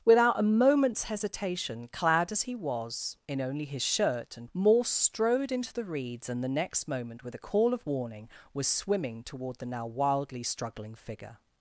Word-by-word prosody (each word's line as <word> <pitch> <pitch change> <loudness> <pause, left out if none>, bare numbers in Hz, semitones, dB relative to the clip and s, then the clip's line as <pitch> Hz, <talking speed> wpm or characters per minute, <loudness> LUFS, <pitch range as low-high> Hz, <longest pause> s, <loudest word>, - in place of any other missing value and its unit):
Without 235 +1 +7
a - - +3
moment's 250 +3 +5
hesitation, 185 - -4
clad 165 +1 +3
as 210 -2 +2
he 250 - -6
was 120 - -5
in 140 -2 -4
only 135 +3 -4
his 140 -3 -5
shirt 120 0 +1
and 120 0 -14
Morse 215 +6 +5
strode 245 +4 +3
into 250 -2 -3
the 235 -1 -5
reeds, 125 - -7
and 125 0 -4
the 130 - -2
next 155 +3 -1
moment, 120 -4 -6
with 125 0 -10
a - - -11
call 225 +4 +2
of 240 -9 -4
warning, 120 -6 -5 0.2
was 140 -1 -2
swimming 130 - 0
toward 130 -1 -9
the 130 - -9
now 120 -2 -6
wildly 140 0 -1
struggling 110 -2 -5
figure. 115 -1 -14
140 Hz, 180 wpm, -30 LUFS, -, 0.2 s, Without